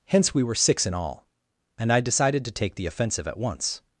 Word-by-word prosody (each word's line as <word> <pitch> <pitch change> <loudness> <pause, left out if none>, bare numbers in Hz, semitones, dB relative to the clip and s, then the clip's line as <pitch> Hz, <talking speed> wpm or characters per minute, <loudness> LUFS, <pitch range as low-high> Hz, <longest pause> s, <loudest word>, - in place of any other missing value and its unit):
Hence 190 0 +4
we 140 -4 +2
were 115 -2 -3
six - - +4
in 95 - -3
all, 85 -7 -7 0.5
and 115 +1 +1
I 120 - +5
decided 135 +3 +2
to 115 - -6
take 100 -3 -4
the 95 - -6
offensive 110 +5 -3
at - - -7
once. - - -3
115 Hz, 225 wpm, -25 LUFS, 95-130 Hz, 0.5 s, I